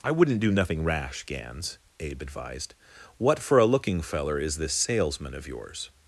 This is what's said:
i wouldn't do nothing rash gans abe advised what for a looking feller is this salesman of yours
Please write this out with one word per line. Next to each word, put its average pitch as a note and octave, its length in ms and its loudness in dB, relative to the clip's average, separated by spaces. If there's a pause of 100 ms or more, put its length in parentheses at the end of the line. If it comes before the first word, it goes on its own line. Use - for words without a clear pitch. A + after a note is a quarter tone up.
i C3 80 0
wouldn't D#3 280 4
do G#2+ 120 4
nothing E2+ 320 2
rash D2+ 420 -2
gans B1 520 -10 (220)
abe C#2 220 -8
advised B1+ 520 -10 (440)
what C#3+ 220 2
for C3+ 200 6
a A2 60 10
looking A2 360 2
feller D2 380 -2
is D2+ 180 -2
this D#2 160 -2
salesman F#2 600 -2
of C#2 140 -12
yours A1+ 440 -12 (160)